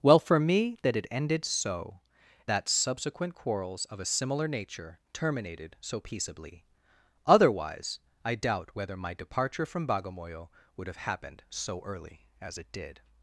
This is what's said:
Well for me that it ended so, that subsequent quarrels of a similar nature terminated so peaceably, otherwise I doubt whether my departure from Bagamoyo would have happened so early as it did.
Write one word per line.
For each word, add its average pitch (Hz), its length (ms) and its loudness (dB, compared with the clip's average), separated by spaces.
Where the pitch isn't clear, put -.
Well 151 160 12
for 160 200 4
me 202 420 2
that 123 140 2
it 107 160 0
ended 151 340 0
so, 92 540 -4
that 104 180 2
subsequent - 680 -2
quarrels 95 500 -4
of 101 140 -12
a 92 60 -6
similar 143 420 -2
nature 95 520 -8
terminated 95 680 -4
so - 220 -6
peaceably, 85 640 -10
otherwise 120 760 6
I 117 100 0
doubt 104 380 -2
whether 98 240 -6
my 90 160 -6
departure 131 520 -2
from 165 220 -6
Bagamoyo 90 600 -4
would 92 120 -8
have 90 100 -8
happened 69 520 -6
so - 360 -8
early 80 420 -12
as 92 160 -12
it 85 160 -14
did. 76 280 -12